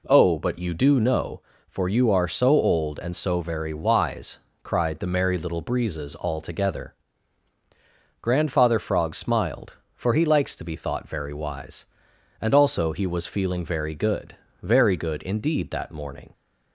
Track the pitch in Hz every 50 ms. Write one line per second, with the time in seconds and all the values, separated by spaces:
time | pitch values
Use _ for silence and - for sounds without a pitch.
0 | _ - 131 143 110 92 85 78 - 90 - - 90 87 87 82 127 143 143 127
1 | 107 123 127 87 - - - - _ _ _ _ _ _ _ - 92 92 101 120
2 | 127 113 98 92 87 87 - - 123 131 151 143 - 104 87 82 78 76 76 -
3 | - 90 90 - - 95 90 87 82 85 82 78 80 80 78 78 80 110 117 104
4 | 85 71 65 65 - - - - _ _ _ _ _ - - 92 85 80 80 -
5 | - 92 90 92 92 92 92 87 82 85 85 85 82 - 123 123 120 104 82 78
6 | 73 71 - - - 87 80 80 - - 82 90 98 98 80 76 65 65 _ _
7 | _ _ _ _ _ _ _ _ _ _ _ _ _ _ _ _ _ _ _ _
8 | _ _ _ _ - 113 123 143 156 143 - 139 127 117 117 104 - - 101 90
9 | 85 82 - - - - 117 113 95 78 - - - - - _ _ _ _ _
10 | - 123 113 156 165 151 151 151 139 - - - 85 82 80 76 - - 73 -
11 | - - - 76 71 73 73 76 78 73 71 67 - - - - - _ _ _
12 | _ _ _ _ _ _ _ _ 107 110 123 143 143 135 - - 85 80 78 -
13 | 98 90 85 85 - - - 101 95 90 90 90 85 80 85 78 76 78 78 76
14 | 107 107 98 - - - - _ _ _ _ _ - 87 113 131 123 104 95 71
15 | - 80 76 73 - 87 101 107 110 151 165 110 82 69 - 69 71 - - 76
16 | 73 69 67 - - - - _ _ _ _ _ _ _